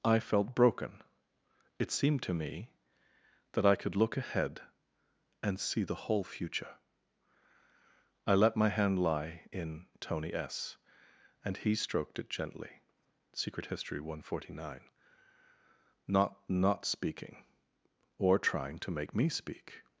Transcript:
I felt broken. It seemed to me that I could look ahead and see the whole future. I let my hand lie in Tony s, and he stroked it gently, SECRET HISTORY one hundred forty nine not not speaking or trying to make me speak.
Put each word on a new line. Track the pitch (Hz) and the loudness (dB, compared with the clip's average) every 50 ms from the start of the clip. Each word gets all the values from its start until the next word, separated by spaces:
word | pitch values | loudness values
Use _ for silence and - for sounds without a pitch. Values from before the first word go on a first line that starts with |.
| - | 6
I | 113 113 | 4 4
felt | 113 - - - 101 104 117 120 | 4 4 2 2 2 2 2 4
broken. | - 123 120 - - 90 90 101 - - _ _ _ _ _ _ _ _ _ _ _ _ _ _ | 6 6 6 6 2 -8 -8 -8 -14 -20 _ _ _ _ _ _ _ _ _ _ _ _ _ _
It | _ 113 - | _ -4 -2
seemed | - - - 147 151 135 - | 0 0 2 2 2 0 0
to | - 90 | 0 -2
me | 82 78 73 78 85 113 - _ _ _ _ _ _ _ _ _ _ _ _ _ _ _ _ | 0 -2 -4 -6 -8 -10 -10 _ _ _ _ _ _ _ _ _ _ _ _ _ _ _ _
that | - 113 95 | 0 4 6
I | 101 101 | 6 6
could | - - 98 87 | 6 2 -2 2
look | 98 110 110 - | 4 2 2 2
ahead | 135 123 - - 98 76 71 73 - - - _ _ _ _ _ _ _ _ _ _ _ _ _ _ - | -4 -4 -2 0 0 0 0 -4 -10 -18 -20 _ _ _ _ _ _ _ _ _ _ _ _ _ _ -2
and | 104 95 95 | -2 -2 -2
see | - - - 110 98 | -4 -2 0 -2 0
the | 80 87 - - - | 0 -2 -6 -2 0
whole | 110 104 92 | 0 0 0
future. | - - - 87 80 - - - - - - _ _ _ _ _ _ _ _ _ _ _ _ _ _ _ _ _ _ _ _ _ _ _ _ _ _ _ _ _ | -4 -6 -6 -6 -6 -4 -8 -8 -8 -16 -20 _ _ _ _ _ _ _ _ _ _ _ _ _ _ _ _ _ _ _ _ _ _ _ _ _ _ _ _ _
I | 110 98 | 2 6
let | 98 107 110 - | 6 6 4 4
my | 110 107 107 | 4 2 2
hand | 92 107 104 98 95 | 4 2 2 2 4
lie | 92 90 82 78 73 76 82 85 87 - - | 4 2 2 2 0 -2 -6 -10 -14 -16 -10
in | - 95 85 80 78 80 87 _ _ _ | -8 -6 -6 -6 -6 -10 -12 _ _ _
Tony | - - 85 78 78 85 85 | -6 -4 -4 -4 -4 -4 -4
s, | 85 78 - - - - - - _ _ _ - - - - _ _ _ _ _ _ - | -6 -6 -6 -8 -8 -10 -10 -12 _ _ _ -20 -20 -20 -20 _ _ _ _ _ _ -6
and | 104 92 | -6 -6
he | - - 110 107 | 0 0 0 0
stroked | 104 - - - 85 76 - - | 0 -2 -2 -2 -2 -2 -2 -6
it | - - _ | -10 -8 _
gently, | - - 80 76 - - - - - - _ _ _ _ _ _ _ _ _ _ _ | -6 -6 -6 -6 -6 -12 -14 -14 -14 -20 _ _ _ _ _ _ _ _ _ _ _
SECRET | - - - - - - | -6 -6 -4 -6 -6 -6
HISTORY | - 92 - - - - 73 | -6 -6 -6 -6 -6 -6 -6
one | 76 78 80 80 | -6 -6 -8 -8
hundred | - | -6
forty | - 85 78 - - 82 | -6 -6 -6 -6 -10 -10
nine | 80 80 76 67 65 - - _ _ _ _ _ _ _ _ _ _ _ _ _ _ _ _ _ _ _ _ _ _ _ | -10 -10 -10 -10 -12 -16 -20 _ _ _ _ _ _ _ _ _ _ _ _ _ _ _ _ _ _ _ _ _ _ _
not | - 98 98 98 - - _ _ - | 2 4 4 4 4 0 _ _ -2
not | 95 92 92 98 101 - - | 0 4 4 4 2 2 -2
speaking | - - _ - 80 78 - - - - - - _ _ _ _ _ _ _ _ _ _ _ _ _ _ | -8 -4 _ -4 -4 -4 -6 -12 -14 -16 -18 -20 _ _ _ _ _ _ _ _ _ _ _ _ _ _
or | - 101 92 92 98 | 0 4 4 4 4
trying | - - - 76 67 69 78 - | 2 0 -2 -2 -4 -6 -8 -8
to | - - | -6 -6
make | 87 76 76 - - | -4 -4 -4 -2 0
me | 101 135 165 | 0 0 0
speak. | - - - - - - _ - - - _ _ _ _ | 0 -4 -8 -8 -10 -10 _ -20 -20 -20 _ _ _ _